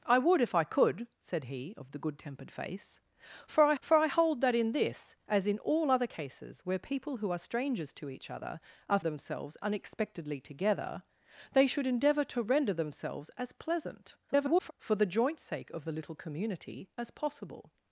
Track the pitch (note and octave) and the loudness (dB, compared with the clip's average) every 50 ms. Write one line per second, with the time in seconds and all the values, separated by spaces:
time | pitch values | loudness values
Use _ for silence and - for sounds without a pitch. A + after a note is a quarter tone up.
0 | _ - B3 B3+ B3+ E4 F#4 D4+ B3 - - F3 D#3 - - C#4+ B3 D#3+ C3 F#3 | _ 6 4 6 6 6 6 6 4 4 4 2 2 2 4 4 4 4 4 -2
1 | A#3+ _ _ _ - - - D#3+ C3+ A2+ C#3 B2+ B2+ E3+ A3+ - C#3 C3 C#3+ C#3+ | -8 _ _ _ -8 -4 -4 -4 -4 -4 -6 -6 -6 -8 -10 -12 -14 -10 -10 -4
2 | - D#3 D3 - - D3 C#3 - C3+ - - - - - F3+ G3+ - - - - | -4 -4 -4 -4 -10 -12 -10 -10 -12 -12 -8 -8 -6 -6 -6 -8 -10 -14 -16 -16
3 | _ _ _ _ - - - - - - - - D4+ D4 D4+ - - - E4 D#4 | _ _ _ _ -20 -20 -20 -20 -18 -2 4 4 6 6 4 0 2 4 4 6
4 | D#4 D4 - E4 E4 E4 D#4 A#3+ C4+ B3+ A#3 A#3 A3+ A3+ A3+ D4 A#3 B2+ A#2 - | 6 4 4 4 4 4 2 2 2 2 4 2 2 2 2 0 0 0 -2 -6
5 | - - - _ _ - G#3 G3+ F#3 G#3 G3 - - - D4+ D#4+ D#4+ C#4 C4 B3 | -12 -16 -18 _ _ 0 0 2 2 2 -2 0 0 0 2 2 4 4 4 2
6 | B3 A#3+ - - D3 C3 - - B2+ A#2+ A#2+ - _ F3+ F#3 F#3 - - C4+ C4 | 2 -2 -4 -8 -8 -8 -8 -12 -14 -14 -14 -10 _ -2 -2 -2 -2 -4 -6 -4
7 | - D4 C#4 G#3 G#3+ F#3 F3 F3 - - - A#3+ C4+ C#4+ B3+ F#3+ D#3+ - - - | -4 -6 -4 -2 -2 -2 -2 -2 -4 -4 -2 -2 0 0 0 -2 -2 -6 -8 -10
8 | D#3 C#3+ C3 - - - B2 - - - - D#3+ _ - - _ _ - G3+ G3 | -8 -8 -8 -10 -10 -10 -8 -6 -6 -6 -8 -8 _ -18 -20 _ _ 2 2 2
9 | - E3 D3+ C#3+ - - D#3 D3 C#3 C#3+ - - - G#3 G#3 G3 - - - - | 2 0 -2 -2 -4 -4 -4 -4 -4 -8 -8 -6 -4 -2 -2 -4 -6 -10 -4 -4
10 | D#3+ - _ - D3+ D3 D3 C3+ - - C3+ C#3 F#3 G#3+ G3 D3 - - - F#3 | -4 -4 _ -10 -6 -6 -6 -8 -8 -14 -8 -2 0 0 0 0 -2 -6 -8 -10
11 | _ _ _ _ _ _ - - - - - C4+ C#4 C4 - C#4+ C4 C4 B3+ A#3 | _ _ _ _ _ _ -20 -20 -20 0 4 4 4 6 4 0 0 0 0 4
12 | C4+ D4 D4 D4 C#4 - - B3 A3 G#3 B3 D4+ D4 G#3+ F3 D#3+ D#3+ D3+ C#3+ - | 4 4 4 2 0 -2 -2 -4 0 2 2 2 2 0 0 0 -2 -4 -4 -6
13 | - C#3+ C#3 C#3 D3+ - - - B3 - - _ - D#4+ E4+ E4+ - - - - | -6 -4 -4 -6 -8 -10 -8 -8 -8 -8 -8 _ -4 -2 -2 -2 -2 -6 -10 -10
14 | _ - - _ _ _ - C#4+ C4+ C#4 D#4 F4+ - - - _ - - G#3+ F#3 | _ -18 -18 _ _ _ 2 2 4 4 2 2 2 0 -18 _ 0 0 4 4
15 | G#3 F#3 E3 A3 A#3 C#4+ E4 - - - F3 C3+ C3 - D3+ D#3+ C#3 D#3+ D#3 D#3 | 4 2 4 2 2 2 0 -2 -6 -6 -6 -8 -6 -8 -10 -6 -6 -4 -4 -4
16 | D3+ - D#3+ - - E3 D3 D#3 G3+ A3+ F#3+ - - B2 A2 B2 F#3+ _ _ - | -6 -6 -12 -10 -8 -8 -4 -4 -2 -2 -4 -6 -8 -10 -10 -12 -12 _ _ -10
17 | A#3+ - _ - D4+ D4 - - G3+ D3+ C3+ - - - _ _ _ _ | -10 -10 _ -4 -4 -4 -4 -6 -12 -12 -12 -14 -14 -18 _ _ _ _